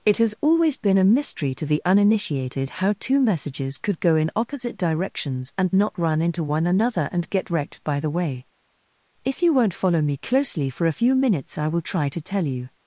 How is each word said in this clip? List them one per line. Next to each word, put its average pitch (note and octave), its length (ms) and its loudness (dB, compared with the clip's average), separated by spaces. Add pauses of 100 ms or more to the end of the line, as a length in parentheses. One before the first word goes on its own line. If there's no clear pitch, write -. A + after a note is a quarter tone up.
It G#3 140 2
has A3+ 240 2
always D#4+ 380 2
been G3 180 2
a F#3 60 4
mystery F#3+ 500 2
to - 100 -6
the D3 220 0
uninitiated F3 840 0
how G3 280 -2
two C4+ 200 0
messages D3+ 580 -2
could G3 220 -4
go E3 160 2
in D#3 200 0
opposite A#3+ 400 -4
directions D#3 840 -4
and F#3 140 0
not G3 260 0
run D#3+ 240 0
into E3+ 220 -2
one D#3 220 0
another F#3 440 0
and F3 200 -2
get F#3 220 -2
wrecked E3 360 -4
by C#3+ 160 -2
the D#3 80 -2
way. D3 340 -4 (800)
If - 180 -2
you E4+ 120 4
won't A#3 200 2
follow E3+ 280 2
me C#3+ 160 0
closely B3 520 0
for E3+ 160 -2
a E3 60 2
few A#3 240 0
minutes A#3+ 460 0
I D3+ 80 0
will E3 160 -2
try D3+ 260 -2
to D#3 120 -4
tell F#3 260 -2
you. B2+ 220 -4 (180)